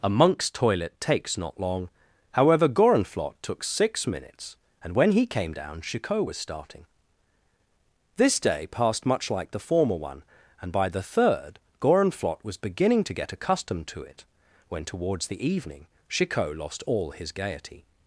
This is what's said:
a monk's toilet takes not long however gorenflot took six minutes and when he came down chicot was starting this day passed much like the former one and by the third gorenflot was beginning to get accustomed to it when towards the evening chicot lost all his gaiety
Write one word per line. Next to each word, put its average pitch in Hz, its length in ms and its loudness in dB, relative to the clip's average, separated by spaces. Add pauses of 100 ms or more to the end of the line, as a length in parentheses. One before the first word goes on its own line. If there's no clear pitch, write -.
a 98 60 2
monk's 156 400 4
toilet 92 500 0
takes - 380 -2
not 85 220 -8
long 92 300 -4 (420)
however 156 360 4
gorenflot 123 760 2
took - 200 -8
six - 440 -2
minutes - 480 -8 (280)
and 87 120 -8
when 160 160 6
he 233 160 4
came 85 260 -2
down 76 300 -10
chicot 202 440 -4
was 80 140 -6
starting 78 480 -12 (1300)
this - 220 4
day 80 300 0
passed 113 380 0
much 127 220 0
like 92 220 -2
the - 160 -8
former 156 300 4
one 71 260 -8 (400)
and 90 100 -8
by 95 160 2
the 95 140 -4
third 85 560 0 (220)
gorenflot 156 640 2
was 104 140 -8
beginning 202 460 2
to - 100 -6
get 78 180 -6
accustomed - 560 -4
to 78 160 -12
it - 200 -20 (440)
when 80 160 -6
towards 90 420 -4
the 104 220 -4
evening 80 400 -6 (200)
chicot 92 480 -2
lost 76 300 -8
all 95 240 0
his - 220 -12
gaiety - 560 -10 (180)